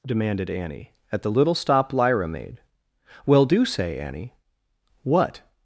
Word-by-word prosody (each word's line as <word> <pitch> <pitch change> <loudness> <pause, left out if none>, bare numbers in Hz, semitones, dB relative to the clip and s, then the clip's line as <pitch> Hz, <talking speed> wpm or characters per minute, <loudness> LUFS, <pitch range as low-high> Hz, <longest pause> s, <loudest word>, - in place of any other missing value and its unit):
demanded 110 -6 -3
Annie, 85 -6 -9 0.2
at - - -4
the 105 - -3
little 140 +9 +3
stop 135 -4 +1
Lyra 125 -8 +2
made. 80 0 -11 0.7
"Well, 140 -1 +7
do 190 - +3
say, 90 - -4
Annie." 75 - -11 0.7
"What?" - - +1
120 Hz, 140 wpm, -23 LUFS, 90-135 Hz, 0.7 s, Well